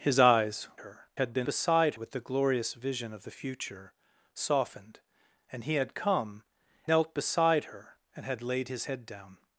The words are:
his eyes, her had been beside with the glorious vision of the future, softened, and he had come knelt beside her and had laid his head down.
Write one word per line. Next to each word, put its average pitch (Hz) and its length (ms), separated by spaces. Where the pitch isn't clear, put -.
his 131 180
eyes, 117 580
her - 420
had 120 160
been 127 140
beside 160 520
with 113 140
the 131 100
glorious 131 540
vision 120 400
of 104 80
the - 80
future, 104 640
softened, 110 680
and 120 140
he 156 120
had 135 180
come 113 500
knelt 160 260
beside 165 520
her - 320
and 139 100
had 123 160
laid 127 280
his 123 160
head 131 240
down. 98 320